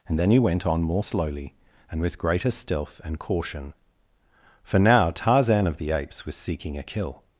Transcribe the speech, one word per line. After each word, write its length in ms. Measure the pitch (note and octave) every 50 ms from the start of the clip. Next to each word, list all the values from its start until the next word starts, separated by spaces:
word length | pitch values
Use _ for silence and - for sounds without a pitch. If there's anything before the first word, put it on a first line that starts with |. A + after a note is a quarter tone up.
| _
And 120 | - D#2+ D#2
then 120 | F2 G2
he 80 | A2+ C3
went 260 | A#2 F#2+ E2 F2+ -
on 160 | F2+ D#2+ E2
more 240 | E2 E2 E2+ G2
slowly 540 | G#2+ - - F#2+ D#2+ D2+ D2 C#2+ C#2+ D2 _ _ _ _ _ _ _ _
and 100 | E2 D#2+
with 180 | E2 F2 - -
greater 320 | - E2 E2+ F2+ - B2+
stealth 500 | - - - - F2 D2 D2 - - - -
and 160 | D#2 D#2 D#2
caution, 560 | - - G2 E2+ D#2+ - - D2+ C#2 D2 - _ _ _ _ _ _ _ _ _ _ _ _ _ _ _ _ _ _
for 160 | - - F#2+
now 320 | G2 A2 B2 A#2 F2 E2
Tarzan 560 | D#2+ - - A2+ A#2+ C#3 C3 A2 A2 G#2 G2 E2+
of 100 | D2 -
the 140 | D#2 D2+
Apes 340 | D#2 D2+ C#2+ - - - -
was 100 | D#2 D2
seeking 400 | - - - E2 - - D#2+ D2
a 60 | C#2+
kill. 400 | - - - G#2+ F#2+ C#2+ C2 - _ _ _